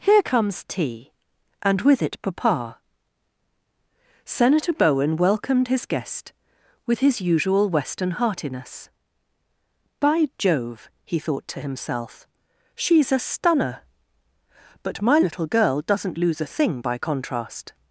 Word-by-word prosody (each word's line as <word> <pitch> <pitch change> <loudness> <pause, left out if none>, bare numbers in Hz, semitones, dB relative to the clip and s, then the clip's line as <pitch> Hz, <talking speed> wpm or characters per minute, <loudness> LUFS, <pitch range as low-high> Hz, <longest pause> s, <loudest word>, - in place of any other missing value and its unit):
"Here 415 0 +7
comes 220 - 0
tea, 130 -8 -5 0.5
and 195 -1 +1
with 280 -1 +6
it - - -3
papa." - - -1 1.5
Senator 300 +7 +3
Bowen 145 - +2
welcomed 215 +9 +2
his 255 0 -1
guest - - -5 0.6
with 235 +1 0
his 275 -3 +4
usual 190 +4 +2
Western 180 +3 -2
heartiness. 170 - -4 1.1
"By 300 +1 +3
Jove," 120 - -1 0.2
he 165 - -2
thought 150 -3 -5
to - - -7
himself, 130 -4 -7 0.5
"she's 315 -6 +3
a 265 - +4
stunner! 330 +5 0 1.0
But - - -6
my 265 +8 +5
little 175 - +1
girl 155 -9 +2
doesn't 195 0 -1
lose 170 -2 0
a 155 - -2
thing 185 - -1
by 120 0 -3
contrast. 130 -6 -5
190 Hz, 120 wpm, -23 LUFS, -, 1.5 s, Here